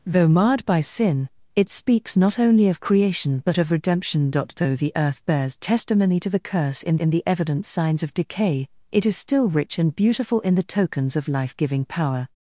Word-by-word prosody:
Though 175 -2 +3
marred 210 +11 +3
by 175 -5 +2
sin, 150 - 0 0.3
it 200 -2 +2
speaks 230 -4 +2
not 195 +5 +3
only 225 -4 +5
of 175 - -2
creation 180 -10 +1
but 180 -1 0
of 170 -3 +1
redemption. 165 -3 0
Though 140 0 -2
the 145 +3 -3
earth 145 -3 -2
bears 135 -5 -1
testimony 205 -4 +1
to 200 - -3
the 200 0 -1
curse 160 -8 -3
in 165 -2 0
in 160 0 0
the 165 +1 0
evident 170 -2 -1
signs 160 -5 0
of 155 -1 -6
decay, 175 -6 -2 0.3
it 210 0 +2
is 210 -4 +3
still 270 -5 +2
rich 150 -4 -2
and 165 -3 0
beautiful 230 +2 +1
in 185 -1 +1
the 185 - +1
tokens 155 -8 -2
of 150 - -3
life 135 -3 -4
giving 140 -3 -2
power. 135 -5 -4
170 Hz, 195 wpm, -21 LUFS, 145-200 Hz, 0.3 s, only